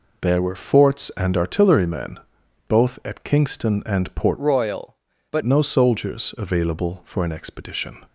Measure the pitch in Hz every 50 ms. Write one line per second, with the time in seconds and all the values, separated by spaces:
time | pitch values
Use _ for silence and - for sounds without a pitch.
0 | _ _ _ _ - 90 90 90 90 92 92 - - - - 139 143 139 135 -
1 | - - - - 92 90 90 90 87 - - - 208 202 160 107 90 85 82 69
2 | 53 50 - - - _ _ _ _ _ _ _ _ _ 107 110 123 127 - -
3 | _ - 101 - _ - 147 147 151 - - - - 113 104 101 - - 104 92
4 | 92 - _ - - 101 82 - 139 147 139 131 117 107 98 - - _ _ _
5 | _ _ _ _ _ _ - 156 - 120 131 147 151 - - 135 127 127 117 -
6 | - 101 - - - - - - 107 90 92 87 85 85 82 80 87 85 90 -
7 | _ - - 98 87 85 80 78 - - _ - - 87 87 - - - 58 -
8 | - _